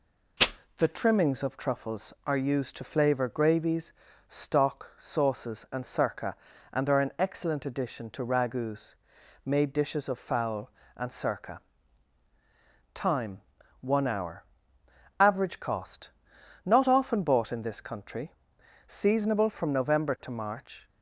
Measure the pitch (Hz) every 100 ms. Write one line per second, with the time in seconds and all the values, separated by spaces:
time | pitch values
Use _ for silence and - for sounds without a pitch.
0 | _ _ _ - - - _ - 160 -
1 | 226 220 156 135 135 - - 120 113 110
2 | - - - 139 135 143 135 - - 156
3 | 147 131 127 - 151 165 165 165 - _
4 | - - _ - - 151 139 - - -
5 | - - 139 123 120 107 - 131 127 -
6 | 127 - 107 - - - - - 135 139
7 | 139 - 190 - 170 151 143 123 123 -
8 | 113 - 120 127 123 123 113 110 - -
9 | _ - - - - 143 147 147 147 151
10 | 139 123 - 123 117 107 107 _ - -
11 | 123 - 127 101 - 80 _ _ _ _
12 | _ _ _ _ _ _ _ _ _ -
13 | 196 143 110 95 _ _ _ _ 131 139
14 | 135 104 87 85 _ _ _ _ _ _
15 | - _ 202 190 190 - - 101 90 -
16 | - _ _ - - - 180 240 262 262
17 | 262 214 151 127 113 117 113 - - 107
18 | - 113 151 _ _ _ _ - - -
19 | 202 220 208 208 214 - 156 139 127 151
20 | 147 131 - 117 107 117 - - _ _